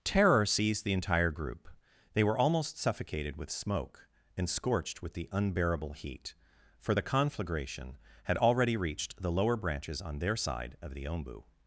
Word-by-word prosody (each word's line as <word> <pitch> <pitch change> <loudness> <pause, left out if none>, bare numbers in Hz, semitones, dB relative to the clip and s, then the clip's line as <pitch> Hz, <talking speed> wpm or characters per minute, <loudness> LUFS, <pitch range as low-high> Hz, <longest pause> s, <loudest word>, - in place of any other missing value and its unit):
Terror 195 - +7
seized 105 +1 +3
the 100 - +1
entire 85 -2 +3
group. 75 - -8 0.4
They 110 - +5
were 105 +1 +3
almost 155 +4 +2
suffocated 75 -2 -3
with - - -8
smoke, - - -4 0.3
and 90 -2 -2
scorched - - -1
with - - -9
the 85 - -7
unbearable 85 -6 0
heat, 70 -3 -10 0.5
for - - +1
the - - +2
conflagration 85 - -2 0.3
had - - +1
already 120 0 +5
reached 85 -2 -4
the 90 -2 -1
lower 105 +7 +3
branches 90 - -4
on 75 -1 -7
their 105 +6 +1
side 60 - -3
of - - -10
the 70 -1 -9
OMBU. 75 -5 -7
90 Hz, 165 wpm, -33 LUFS, 75-110 Hz, 0.5 s, Terror